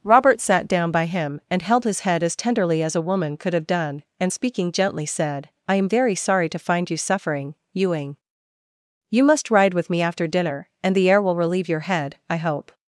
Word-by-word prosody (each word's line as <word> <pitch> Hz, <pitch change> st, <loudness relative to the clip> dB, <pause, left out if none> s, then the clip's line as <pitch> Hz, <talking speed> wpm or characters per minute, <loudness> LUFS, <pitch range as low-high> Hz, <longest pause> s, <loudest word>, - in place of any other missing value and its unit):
Robert 240 Hz, +2 st, +7 dB
sat 185 Hz, -5 st, +2 dB
down 170 Hz, -2 st, +1 dB
by 165 Hz, 0 st, +1 dB
him 160 Hz, -4 st, -4 dB
and 180 Hz, 0 st, +1 dB
held 235 Hz, +7 st, +2 dB
his 210 Hz, -5 st, -1 dB
head 175 Hz, -4 st, 0 dB
as 170 Hz, -1 st, 0 dB
tenderly 190 Hz, -9 st, 0 dB
as 160 Hz, +1 st, -2 dB
a 170 Hz, -, +1 dB
woman 165 Hz, -4 st, -2 dB
could 175 Hz, +2 st, -4 dB
have 165 Hz, -2 st, -1 dB
done, 155 Hz, -5 st, -2 dB, 0.2 s
and 185 Hz, 0 st, 0 dB
speaking 205 Hz, -6 st, -3 dB
gently 190 Hz, -4 st, -1 dB
said: 150 Hz, -2 st, -4 dB, 0.2 s
"I 190 Hz, -, +2 dB
am 195 Hz, 0 st, +1 dB
very 235 Hz, -1 st, +2 dB
sorry 180 Hz, 0 st, +1 dB
to 175 Hz, -, -6 dB
find 175 Hz, +2 st, -1 dB
you 165 Hz, -, -3 dB
suffering, 155 Hz, -5 st, -3 dB, 0.2 s
Ewing. 165 Hz, -8 st, -2 dB, 0.9 s
You 250 Hz, +5 st, +4 dB
must 300 Hz, -4 st, +4 dB
ride 195 Hz, -3 st, +5 dB
with 170 Hz, 0 st, -2 dB
me 175 Hz, 0 st, +1 dB
after 170 Hz, 0 st, -1 dB
dinner, 155 Hz, -5 st, -2 dB, 0.2 s
and 190 Hz, +1 st, +2 dB
the 190 Hz, -1 st, +4 dB
air 200 Hz, +1 st, +7 dB
will 185 Hz, -3 st, +1 dB
relieve 175 Hz, +2 st, -1 dB
your 160 Hz, -3 st, -2 dB
head, 160 Hz, -5 st, -3 dB, 0.2 s
I 165 Hz, -, 0 dB
hope." 160 Hz, -3 st, -4 dB
175 Hz, 215 wpm, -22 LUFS, 160-195 Hz, 0.9 s, Robert